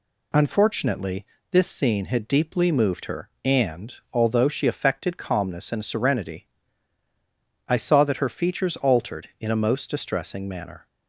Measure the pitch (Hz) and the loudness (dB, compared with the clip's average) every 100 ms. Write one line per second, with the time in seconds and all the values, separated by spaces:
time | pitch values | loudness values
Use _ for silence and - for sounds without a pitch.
0 | _ _ _ - 147 - 214 - 127 95 | _ _ _ 2 2 4 2 2 -2 -2
1 | 95 95 - _ _ 180 185 - 131 104 | -4 -6 -10 _ _ 2 2 2 2 0
2 | 95 120 110 139 160 180 175 143 104 87 | 0 -4 0 0 0 0 0 2 2 0
3 | - 78 - _ 131 135 98 80 110 - | -6 -8 -10 _ 0 2 2 -4 -14 -16
4 | _ 120 117 117 139 - 131 - 135 - | _ 0 2 4 2 2 -2 0 -2 0
5 | 180 - - 117 95 87 - 110 - 117 | -6 -6 -2 0 0 -4 -4 -4 -4 -2
6 | 123 127 90 80 _ _ _ _ _ _ | 0 -2 -6 -12 _ _ _ _ _ _
7 | _ _ _ _ _ _ - 123 - 147 | _ _ _ _ _ _ -2 0 4 4
8 | 143 139 131 - 175 - 180 - 139 123 | 4 0 -4 -2 -4 -2 -4 -2 2 2
9 | - 80 - _ 110 110 107 131 - - | 0 -14 -14 _ -2 0 0 0 -2 -6
10 | - 90 82 101 98 90 80 82 _ _ | -4 -4 -4 -6 -6 -8 -10 -16 _ _